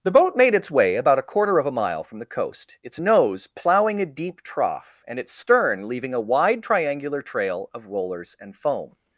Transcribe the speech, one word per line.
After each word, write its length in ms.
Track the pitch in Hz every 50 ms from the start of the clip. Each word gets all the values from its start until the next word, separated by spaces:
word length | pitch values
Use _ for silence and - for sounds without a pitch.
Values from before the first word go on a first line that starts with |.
| _
The 60 | 190
boat 260 | 185 277 359 370 -
made 200 | 240 254 254 208
its 160 | 190 - -
way 240 | 160 131 104 92 90
about 240 | 113 135 151 135 131
a 40 | 131
quarter 360 | - - 202 208 202 190 160
of 80 | 131
a 40 | 143
mile 320 | 131 120 107 90 82 78 80
from 140 | - 113
the 80 | 107 117
coast, 540 | _ - 127 95 69 - - - - - _
its 180 | _ 120 -
nose 520 | - 165 202 226 196 139 107 95 95 - -
plowing 520 | _ - - 170 180 202 214 220 208 202
a 40 | 196
deep 360 | 160 135 151 165 180 175 - _
trough 600 | - - 151 123 90 78 65 - - _ _ _ -
and 100 | 120 127
its 140 | 120 - -
stern 560 | - - - 240 254 208 139 104 95 101 107
leaving 240 | 123 123 117 131 127
a 80 | 120
wide 420 | 110 107 123 139 165 202 247 233 214
triangular 580 | - 220 185 156 143 143 143 143 147 143 143
trail 480 | 135 - - 120 98 98 90 90 98 - -
of 140 | - 110
rollers 500 | 98 101 98 92 92 90 87 87 - - _
and 160 | 104 101 98
foam. 400 | _ - 151 135 101 76 65 _ _ _ _ _